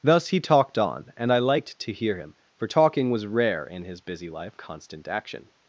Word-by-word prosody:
Thus 165 +3 +5
he 190 - +2
talked 135 -7 +3
on, 105 - -2
and 120 +1 -2
I 125 - +6
liked 135 +5 0
to 115 - -7
hear 105 -1 -3
him, 90 - -15 0.2
for - - -5
talking 155 -5 +3
was 110 -3 -2
rare 115 +2 0
in 90 -1 -13
his 90 0 -14
busy 90 -2 -11
life 80 -1 -13
constant 75 -1 -16
action. - - -8
120 Hz, 210 wpm, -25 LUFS, 90-140 Hz, 0.2 s, I